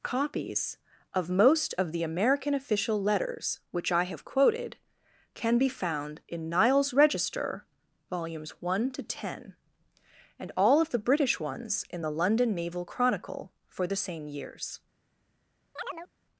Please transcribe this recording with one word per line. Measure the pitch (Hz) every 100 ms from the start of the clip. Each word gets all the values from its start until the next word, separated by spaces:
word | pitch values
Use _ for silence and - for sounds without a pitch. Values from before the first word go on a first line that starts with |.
Copies | - 247 294 165 - 104 - - _ _ _
of | 185 170
most | 185 233 311 - -
of | 175
the | 160
American | 160 165 233 285 285
official | 277 - 208 - 214
letters | 196 208 - - - - _
which | 175 170
I | 175
have | 180 160
quoted | - 269 269 - 117 - _ _ _ _ _
can | - 226 233
be | 269
found | - 175 151 147 151 _
in | 170 160
"Niles' | 170 226 277 277
Register," | 254 294 180 - - - 208 _ _ _ _ _
volumes | 180 165 160 156 -
one | 175 190 254
to | 254
ten, | 208 - 196 139 - - _ _ _ _ _ - - _
and | 175 -
all | 208 294
of | 320
the | 220
British | 233 285 262 -
ones | 151 131 - - -
in | 175
the | 156
"London | 151 185 226 240
Naval | 180 170 180
Chronicle" | 175 - 254 190 - - - _ _
for | - 180
the |
same | 196 - 165 151
years. | 143 131 - - - _ _ _ _ _ _ _ _ _ - 480 339 349 _ _